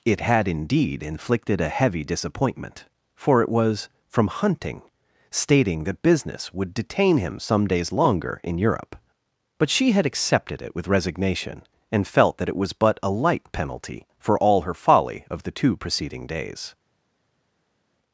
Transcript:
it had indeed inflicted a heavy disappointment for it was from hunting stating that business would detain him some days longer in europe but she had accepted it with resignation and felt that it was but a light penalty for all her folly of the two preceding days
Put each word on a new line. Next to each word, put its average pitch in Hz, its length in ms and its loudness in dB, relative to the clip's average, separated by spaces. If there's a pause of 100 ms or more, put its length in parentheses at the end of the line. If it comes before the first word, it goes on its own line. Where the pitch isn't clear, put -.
it 104 160 2
had 113 280 2
indeed 80 560 -2
inflicted 90 580 -2
a 78 80 0
heavy 87 340 -2
disappointment - 840 -6 (300)
for 123 280 4
it - 60 -2
was 113 380 0 (200)
from 110 200 2
hunting 143 540 -2 (480)
stating 101 540 2
that 92 180 -6
business - 500 0
would 90 220 -4
detain 180 440 0
him 87 220 -4
some 104 280 2
days 87 240 0
longer 98 520 0
in 85 140 -4
europe 101 380 -2 (640)
but 147 100 2
she 262 220 2
had 190 160 2
accepted - 540 -2
it - 140 -12
with 85 120 -6
resignation 90 760 0 (280)
and 104 160 0
felt - 320 4
that 92 100 -2
it - 60 -6
was 98 180 -2
but 110 300 2
a 98 80 0
light 131 400 -2
penalty 65 560 -8 (100)
for - 220 2
all 101 220 4
her 87 120 -6
folly 76 560 2
of - 140 -8
the - 80 -8
two 117 260 0
preceding 64 480 -8
days 64 480 -10 (1400)